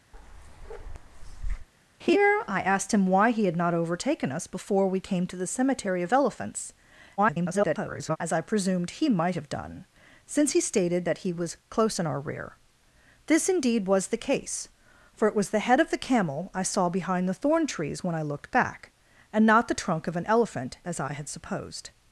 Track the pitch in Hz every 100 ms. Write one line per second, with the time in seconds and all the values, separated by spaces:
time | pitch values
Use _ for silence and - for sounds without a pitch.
0 | _ - - - - - - - - -
1 | - - - - - - - _ _ _
2 | - 359 403 415 466 185 185 196 - 214
3 | 190 185 226 220 196 165 175 170 165 175
4 | 262 330 - 143 - 190 - 196 196 190
5 | - 180 180 180 180 - 262 254 202 185
6 | 175 254 254 - 202 - - _ _ -
7 | - - 208 156 175 185 202 151 151 -
8 | 147 160 170 165 - 214 190 185 175 -
9 | 311 185 175 160 151 - 78 - 190 _
10 | - - - - 294 349 - 214 175 175
11 | 175 151 190 170 170 - _ - 220 -
12 | 160 139 143 123 - - _ _ _ _
13 | _ _ - 311 - 370 262 226 185 196
14 | - 226 - 247 - - - _ _ -
15 | - - 214 214 190 214 208 254 330 339
16 | - 254 170 139 185 185 180 214 175 185
17 | 170 180 185 185 285 330 302 - 143 151
18 | 180 165 151 143 - 254 - - - _
19 | _ _ _ 220 220 220 240 277 - 165
20 | 175 165 175 226 226 - 127 - 180 165
21 | 139 143 147 160 - 165 95 - - _
22 | _